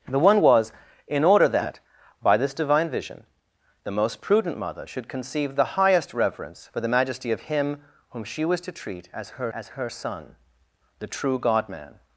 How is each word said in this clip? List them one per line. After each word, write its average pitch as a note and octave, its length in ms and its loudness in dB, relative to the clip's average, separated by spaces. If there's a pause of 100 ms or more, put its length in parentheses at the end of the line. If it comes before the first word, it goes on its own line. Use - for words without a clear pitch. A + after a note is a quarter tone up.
The C3+ 120 0
one G3+ 220 6
was A#2+ 300 6 (360)
in D3 160 0
order F3+ 260 6
that F2+ 300 -2 (420)
by G#2+ 160 6
this C3+ 160 -2
divine D#3 360 0
vision A2+ 360 -8 (580)
the G2+ 80 -6
most G#2 300 -2
prudent G3 360 0
Mother E2 280 -8
should - 240 -10
conceive C3+ 460 -6
the C3+ 200 0
highest F#3+ 380 2
reverence G2 580 -4
for A2+ 100 -4
the A2+ 60 -4
Majesty B2 440 -2
of G#2+ 120 -2
Him D3 360 -4 (300)
whom A#2 140 -10
She D#3 220 -6
was F3 160 -2
to - 100 -12
treat - 420 -12
as G#2+ 180 -10
her B2 220 -6
as A2 180 -10
her B2+ 200 -6
Son, F2 480 -10 (640)
the G#2 80 -10
true C3 300 -2
God A2 300 0
man. D2+ 300 -14 (180)